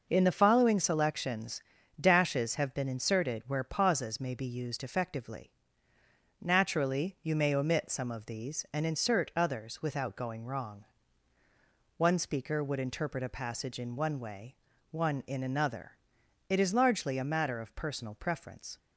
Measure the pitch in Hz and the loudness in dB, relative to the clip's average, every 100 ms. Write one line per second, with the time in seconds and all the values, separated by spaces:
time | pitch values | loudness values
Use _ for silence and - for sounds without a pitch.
0 | _ 185 185 - 202 240 240 202 - 156 | _ 4 4 6 6 8 6 4 2 2
1 | 156 - 135 113 113 - _ _ _ - | 2 0 -4 -4 -6 -10 _ _ _ 2
2 | 170 175 180 139 113 - 139 139 135 127 | 6 6 4 0 -2 -2 -2 -2 -2 -2
3 | - 190 147 113 120 135 127 - 196 151 | 2 2 2 -4 -2 -4 -2 2 4 4
4 | 117 110 131 123 131 120 123 113 127 190 | -2 -4 -6 -4 -4 -4 -6 -6 -4 -2
5 | 175 135 120 101 - _ _ _ _ _ | -2 -6 -6 -12 -12 _ _ _ _ _
6 | _ _ _ _ 170 185 190 160 135 135 | _ _ _ _ 2 2 4 2 2 2
7 | 180 - 160 156 147 139 151 165 - - | -2 -4 -2 2 4 2 4 2 0 -6
8 | 123 113 110 110 123 156 - 151 160 160 | -4 -6 -8 -8 -6 -8 -6 -2 -2 0
9 | - 220 147 - 170 120 110 - 156 143 | 2 0 0 0 0 -2 -8 -6 -4 -2
10 | 127 - 120 113 117 135 113 104 110 _ | -4 -4 -6 -6 -6 -6 -6 -12 -18 _
11 | _ _ _ _ _ _ _ _ _ _ | _ _ _ _ _ _ _ _ _ _
12 | 165 180 - 143 - 151 143 135 131 - | 2 2 -2 -4 -2 -4 -2 -2 -4 -4
13 | 151 131 127 - 123 117 131 123 120 120 | -4 -4 -6 -6 -6 -6 -8 -6 -8 -2
14 | 156 143 113 98 117 _ _ _ _ 160 | -2 -2 -6 -10 -14 _ _ _ _ -2
15 | 165 139 - 135 131 135 147 110 - _ | 0 0 -4 -4 -2 0 0 -2 -12 _
16 | _ _ _ _ _ 190 190 220 262 214 | _ _ _ _ _ 2 4 4 4 2
17 | 143 131 135 156 147 120 110 - 156 - | -2 -2 -2 0 0 -4 -8 -6 -6 -6
18 | 113 107 - 165 - - - - _ | -10 -6 -6 -6 -8 -16 -16 -16 _